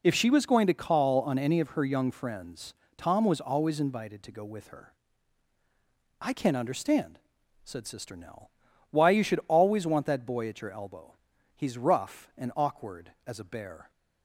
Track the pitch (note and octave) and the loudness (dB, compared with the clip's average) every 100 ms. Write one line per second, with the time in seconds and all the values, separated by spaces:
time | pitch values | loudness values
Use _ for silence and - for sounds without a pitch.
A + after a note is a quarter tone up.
0 | F3 - A#3 D4 - A#3+ G3 - - D#3+ | 2 2 4 4 4 4 4 0 2 2
1 | C3+ C3 C#3+ C3 C#3+ E3+ D#3 - C3+ C3+ | 4 2 0 0 2 0 0 -2 -2 0
2 | C3 - B2+ G#2 E2+ E2+ - _ _ - | -2 -4 -8 -8 -12 -16 -18 _ _ -6
3 | E3+ G3 A3 D#3 - C#3+ D#3+ D3+ C#3+ B2 | 0 2 2 2 0 0 0 0 -2 -4
4 | A2 G#2 - G#2+ G#2 G#2+ - - - _ | -10 -14 -16 -14 -12 -12 -14 -20 -20 _
5 | _ _ _ _ _ _ _ _ _ _ | _ _ _ _ _ _ _ _ _ _
6 | _ _ - C4 G3 C3 A#2+ C3 - D4 | _ _ -8 0 0 0 -4 -6 0 0
7 | D#2+ E2 _ _ _ _ - C3 G#2+ G#2 | 0 -16 _ _ _ _ -14 -12 -12 -14
8 | - F2+ E2+ - - _ _ _ _ D3 | -14 -16 -16 -20 -20 _ _ _ _ 4
9 | E3 G#3 G3+ F3 - D#3+ F#3+ G#3+ E3 D#3 | 6 6 2 -2 2 4 4 2 0 0
10 | C#3 C#3 A#2+ A#2+ A2+ G#2 G#2+ G2+ G2+ F#2 | 0 -4 -2 -4 -4 -8 -10 -10 -12 -14
11 | D#2 _ _ _ _ _ C#3+ A#2+ C3+ D#3 | -18 _ _ _ _ _ -6 0 2 2
12 | F#2+ - - - B2 D3+ D3 - A2 F2 | 0 -16 -20 -12 -8 -2 -2 -2 -14 -14
13 | F2 _ - A2 F#2+ A#2 G2 D#2+ - _ | -18 _ -14 -12 -10 -12 -12 -14 -20 _
14 | _ _ | _ _